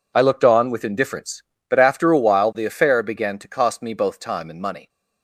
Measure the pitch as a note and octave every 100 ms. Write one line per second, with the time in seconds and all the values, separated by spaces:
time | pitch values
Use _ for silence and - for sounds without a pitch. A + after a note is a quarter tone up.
0 | _ A#2 C3+ C3 B2+ A2+ B2+ A#2 A2+ G2+
1 | C3+ D#2+ - - _ _ _ B2+ C3 -
2 | E3 D#3+ A2 G2 G#2+ A2 G#2+ - D3+ A#2+
3 | G#2+ G#2+ G#2 G2+ - - A#2+ - A#2+ G#2+
4 | G2+ - - F#2+ E2 E2 G2 - - _
5 | _ _